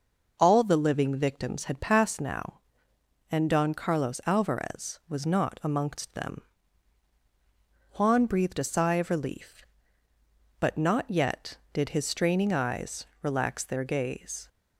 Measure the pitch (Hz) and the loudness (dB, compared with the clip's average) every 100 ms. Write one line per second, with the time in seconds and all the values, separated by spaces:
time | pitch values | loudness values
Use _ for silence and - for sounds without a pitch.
0 | _ _ _ _ 170 220 226 160 151 143 | _ _ _ _ 6 6 6 4 4 2
1 | 139 135 139 - 139 - - 139 - 220 | 0 2 -2 -2 -6 -6 -6 -6 2 2
2 | 220 - 143 60 - - _ _ _ _ | 2 -2 -6 -6 -8 -16 _ _ _ _
3 | _ _ _ 160 156 151 151 156 - 160 | _ _ _ 0 2 2 2 -2 -2 0
4 | 127 127 - 202 196 127 - - - - | -2 -4 0 0 0 -4 -6 -10 -12 -14
5 | _ 143 151 190 156 - 156 147 147 - | _ -4 0 0 0 -4 -2 -2 -2 -6
6 | - - - - _ _ _ _ _ _ | -12 -8 -8 -10 _ _ _ _ _ _
7 | _ _ _ _ _ _ _ _ _ - | _ _ _ _ _ _ _ _ _ 0
8 | 208 240 240 185 185 - 139 - 170 175 | 4 4 4 2 0 -2 -2 0 2 2
9 | 175 170 135 - - - - _ _ _ | 0 -2 -2 -8 -16 -20 -20 _ _ _
10 | _ _ _ _ _ _ 135 - 156 220 | _ _ _ _ _ _ -2 0 0 0
11 | - 175 135 - - - _ - 143 160 | 0 0 0 -4 -12 -18 _ -4 -2 -2
12 | - - 170 185 202 160 123 - - - | -4 0 0 2 0 0 -2 -4 -8 -12
13 | - _ 147 135 131 - - 131 131 143 | -16 _ -4 -2 -2 -6 -6 -6 -2 -4
14 | 127 - - - - _ _ | -4 -8 -12 -14 -14 _ _